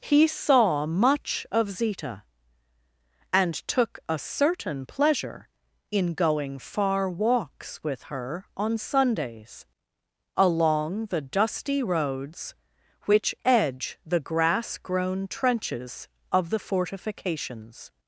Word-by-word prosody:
He 300 +1 +6
saw 225 - +4
much 245 - +2
of 225 -2 +2
Zita, 180 - -4 1.1
and 180 -3 +4
took 245 -5 +1
a 160 - +1
certain 150 - -1
pleasure 295 +1 0 0.4
in 180 -5 0
going 150 -5 0
far 195 +6 0
walks 210 - -2
with 140 -5 -4
her 145 +7 -6
on 220 +3 -1
Sundays 155 - -1 0.7
along 165 +2 +2
the 175 -6 -2
dusty 220 - 0
roads 150 - -3 0.5
which 210 0 +4
edge 155 - +2
the 170 0 +1
grass 165 - +1
grown 185 +1 -2
trenches 215 - -2 0.2
of 185 -2 +2
the 220 +2 -1
fortifications. 175 - -5
185 Hz, 105 wpm, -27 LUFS, 150-220 Hz, 1.1 s, He